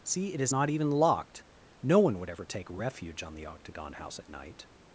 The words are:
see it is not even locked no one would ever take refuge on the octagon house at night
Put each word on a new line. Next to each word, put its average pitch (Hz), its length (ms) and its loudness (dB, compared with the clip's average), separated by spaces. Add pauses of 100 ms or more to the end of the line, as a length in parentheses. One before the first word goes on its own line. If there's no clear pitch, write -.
see 190 300 -2
it 139 80 -2
is 135 140 2
not 139 200 2
even 151 200 2
locked 143 540 2 (380)
no 165 180 8
one 135 180 4
would 87 120 -6
ever 87 140 -8
take - 260 -8
refuge 87 520 -6
on 80 120 -12
the 78 120 -12
octagon 76 480 -12
house 76 240 -10
at - 100 -16
night 69 380 -14 (280)